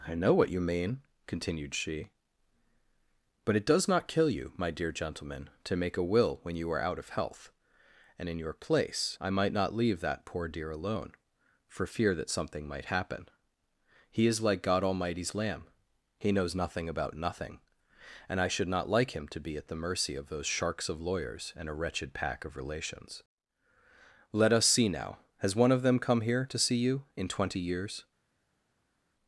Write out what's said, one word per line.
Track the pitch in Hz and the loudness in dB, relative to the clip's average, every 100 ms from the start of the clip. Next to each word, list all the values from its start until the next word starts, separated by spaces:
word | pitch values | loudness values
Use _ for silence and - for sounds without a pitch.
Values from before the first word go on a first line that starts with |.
"I | - | -6
know | 85 95 | 0 4
what | 180 - | 4 4
you | 90 | 2
mean," | 85 87 92 131 _ _ - | 0 0 -2 -4 _ _ -8
continued | 82 - 80 71 | -4 -4 -4 -4
she. | - - 78 - _ _ _ _ _ _ _ _ _ _ _ _ _ | -6 -6 -6 -8 _ _ _ _ _ _ _ _ _ _ _ _ _
"But | - | 0
it | 107 | 2
does | 104 160 190 | 4 4 4
not | 180 - | 2 2
kill | 160 160 | 2 2
you, | 82 64 | 2 -6
my | - 87 | -4 -4
dear | 80 82 | -2 -4
gentleman, | 76 80 76 71 69 69 _ | -2 -6 -6 -10 -10 -12 _
to | - 90 | -4 -2
make | 87 95 | 0 -2
a | |
will | 87 110 98 71 | 2 4 4 0
when | 87 | -6
you | 85 82 | -4 -2
are | 78 | 0
out | 82 - | -2 -4
of | - | -6
health; | - 78 - - _ _ _ _ - - - | -4 -4 -6 -20 _ _ _ _ -20 -20 -10
and | 87 | -6
in | 82 | -4
your | 80 | -6
place | - - 156 - - - - | -8 0 2 2 -2 -4 -4
I | 95 | -2
might | 98 101 | 2 2
not | 104 95 | 2 0
leave | 104 120 90 | 2 2 2
that | 85 69 | -2 -4
poor | - 87 85 | -6 -6 -4
dear | 80 78 | -6 -6
alone, | 78 92 107 - - _ _ _ _ _ | -6 -4 -4 -6 -16 _ _ _ _ _
for | - | -4
fear | 92 - 107 | -4 2 2
that | 82 - | 2 -2
something | - 78 76 73 | -4 -4 -6 -8
might | 71 | -8
happen; | - 92 - - - _ _ _ _ _ _ _ _ | -2 -2 -2 -8 -12 _ _ _ _ _ _ _ _
he | - | 2
is | 113 110 | 4 4
like | 110 95 | 2 2
God | 95 92 | 4 4
Almighty's | 95 95 90 90 87 | 4 2 0 -2 -4
lamb, | 104 107 82 - _ _ _ _ _ | -2 -2 -4 -10 _ _ _ _ _
he | 104 | 2
knows | 98 90 | 4 2
nothing | 90 87 90 82 | 0 -2 -2 -4
about | 78 76 | -2 -4
nothing, | 76 85 - - - _ _ _ _ - - - | -2 -4 -4 -10 -10 _ _ _ _ -20 -20 -4
and | 95 | 0
I | 92 | 0
should | - 90 | 0 0
not | 92 78 | 0 2
like | 107 127 | 2 2
him | 80 73 | -2 -8
to | 82 | -8
be | 78 | -6
at | 76 - | -8 -6
the | |
mercy | 82 85 90 - | -6 -4 -2 -2
of | 69 71 | -4 -6
those | 78 - | -6 -4
sharks | - 85 - - | 0 -2 -2 -6
of | 80 | -4
lawyers | 82 92 64 53 - | -2 -2 -4 -8 -12
and | - 78 | -10 -8
a | |
wretched | 73 82 - 71 | -4 -4 -4 -8
pack | - 73 - | -4 -4 -4
of | 78 67 | -10 -8
relations. | 65 78 - - - - _ _ _ _ _ _ _ - - - _ | -6 -6 -8 -10 -14 -18 _ _ _ _ _ _ _ -20 -20 -20 _
Let | 107 107 | 4 6
us | 117 | 6
see | - - 110 | 6 6 4
now, | 73 50 - _ _ | 2 -6 -10 _ _
has | 101 | -2
one | 104 123 | 4 6
of | 127 | 6
them | 127 123 | 4 4
come | - 120 | 4 2
here | 110 123 131 | 2 0 -2
to | 120 | 0
see | - 120 | 2 2
you | 123 135 - | 2 0 -6
in | - 92 | -6 -4
twenty | - 95 95 | 0 0 0
years? | 87 90 101 - - _ _ _ _ _ _ _ _ _ _ _ | -2 -2 -4 -10 -16 _ _ _ _ _ _ _ _ _ _ _